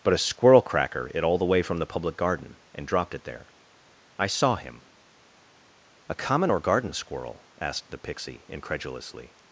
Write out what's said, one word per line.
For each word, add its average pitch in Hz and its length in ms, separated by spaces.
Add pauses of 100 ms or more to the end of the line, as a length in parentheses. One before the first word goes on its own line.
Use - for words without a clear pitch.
But 95 100
a 85 60
squirrel 127 440
cracker 67 500
it 80 100
all 85 140
the 90 80
way 92 160
from 85 160
the 82 80
Public 82 320
Garden 87 400 (160)
and 71 140
dropped 90 260
it - 120
there. 58 240 (680)
I 98 80
saw 120 300
him." 58 260 (1300)
"A - 60
common 165 360
or 90 120
garden 104 320
squirrel?" 62 560 (100)
asked 71 300
the - 80
Pixie - 500
incredulously. 64 880 (180)